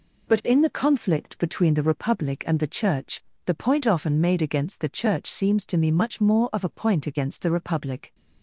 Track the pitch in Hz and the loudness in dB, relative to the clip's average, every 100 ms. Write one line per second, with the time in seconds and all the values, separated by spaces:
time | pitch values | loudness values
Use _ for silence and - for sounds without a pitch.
0 | _ _ _ 214 233 262 311 - 294 277 | _ _ _ 0 4 2 2 2 0 2
1 | - 156 - - 170 - 170 151 147 156 | 2 -2 -2 -6 -4 2 2 4 0 0
2 | - 233 139 135 - 160 151 - 208 139 | -2 -2 -2 -4 -2 -2 -2 -2 -2 -2
3 | - - - _ - 170 - 294 254 170 | -4 -12 -12 _ -4 -2 0 2 2 0
4 | 156 147 170 180 156 143 151 - 151 - | 0 2 2 0 0 -2 -2 -4 -6 -2
5 | 226 160 - - 196 208 - 170 160 160 | -2 -2 -4 -2 0 0 0 0 2 0
6 | 226 - 208 214 240 208 170 - 226 175 | -2 0 2 2 0 -2 -4 -4 -2 0
7 | 151 139 135 - 175 170 - 160 139 127 | -2 -4 -4 -2 -2 -2 -2 -4 -4 -8
8 | - _ _ _ | -12 _ _ _